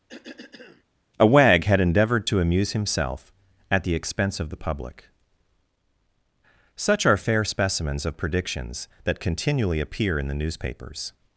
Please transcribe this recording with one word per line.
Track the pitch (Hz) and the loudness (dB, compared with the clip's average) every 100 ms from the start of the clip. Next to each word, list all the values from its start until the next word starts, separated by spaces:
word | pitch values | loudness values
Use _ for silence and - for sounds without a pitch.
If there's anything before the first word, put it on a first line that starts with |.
| _ 1077 - - - - - - _ _ _ _ | _ -20 -20 -20 -20 -20 -20 -20 _ _ _ _
A | 110 | 6
wag | 143 127 87 | 8 8 6
had | 101 95 | 4 4
endeavored | 90 87 110 120 | 4 4 2 0
to | - 101 | 0 0
amuse | 85 90 101 | 2 2 0
himself | 110 101 - 67 65 _ _ _ _ _ | -2 -4 -4 -4 -6 _ _ _ _ _
at | 95 | -2
the | 90 | 0
expense | 82 - - 98 - | -4 -4 -4 -4 -4
of | 78 | -8
the | - | -6
public. | - 71 62 - _ _ _ _ _ _ _ _ _ _ _ _ _ _ _ _ _ | -8 -6 -10 -14 _ _ _ _ _ _ _ _ _ _ _ _ _ _ _ _ _
Such | - - 202 | -6 0 2
are | 135 101 | 4 2
fair | - 110 | 2 0
specimens | 104 - 95 - 78 71 | -2 -2 -2 -2 -4 -4
of | 82 - | -6 -6
predictions | 82 90 - - 60 60 - _ | -4 -2 -4 -8 -10 -12 -16 _
that | - 82 | -6 -2
continually | - 80 - 143 98 80 | -4 -2 -2 0 0 -2
appear | 73 - 104 76 | -4 -2 -2 0
in | 69 | -2
the | |
newspapers. | 71 78 - 64 60 62 - - _ _ | -4 -4 -4 -8 -10 -14 -14 -16 _ _